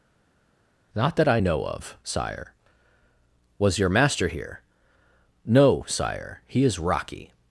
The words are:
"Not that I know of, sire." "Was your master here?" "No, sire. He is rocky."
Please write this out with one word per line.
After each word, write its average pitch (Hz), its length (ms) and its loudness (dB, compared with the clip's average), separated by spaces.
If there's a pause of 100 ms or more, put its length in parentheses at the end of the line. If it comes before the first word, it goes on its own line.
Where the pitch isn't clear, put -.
(920)
"Not 131 220 0
that 156 120 4
I 117 120 4
know 80 280 0
of, 50 360 -10
sire." - 520 -8 (1040)
"Was 101 180 2
your 95 120 2
master 101 400 2
here?" 50 340 -10 (800)
"No, 117 440 4
sire. - 580 -8
He 127 160 0
is 107 160 2
rocky." - 540 -4 (180)